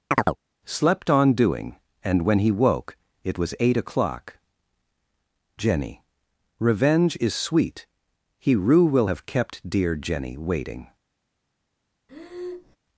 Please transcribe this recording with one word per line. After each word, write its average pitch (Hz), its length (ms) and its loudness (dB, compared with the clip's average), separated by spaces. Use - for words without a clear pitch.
Slept - 440 0
on; 139 240 4
doing 62 420 0
and 90 200 2
when 101 160 2
he 107 120 2
woke 95 460 0
it 92 140 -4
was 85 220 -4
eight 120 160 2
o'clock. 95 600 -4
Jenny? 76 440 -2
Revenge 143 640 2
is 110 140 0
sweet; - 520 -2
he 135 180 2
rue 131 280 4
will 135 240 2
have 90 200 -4
kept - 420 -6
Dear 87 280 0
Jenny 69 420 -6
waiting. 76 520 -6